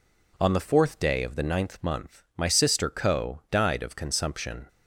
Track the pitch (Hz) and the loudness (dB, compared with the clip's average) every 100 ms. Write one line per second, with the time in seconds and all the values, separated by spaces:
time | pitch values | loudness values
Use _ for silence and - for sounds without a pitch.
0 | _ _ _ _ 95 92 - 147 156 - | _ _ _ _ 2 2 4 4 4 0
1 | 78 65 64 67 76 90 95 - 85 67 | 0 0 -2 -4 -2 0 -2 -4 -4 -4
2 | - - _ - 82 - 147 - 80 - | -6 -20 _ -4 0 2 2 2 -2 0
3 | 101 76 57 69 _ 104 107 64 62 - | 0 0 -2 -10 _ 2 2 0 -6 -8
4 | 73 - 80 - 64 60 67 _ | -4 -2 -4 -6 -8 -10 -14 _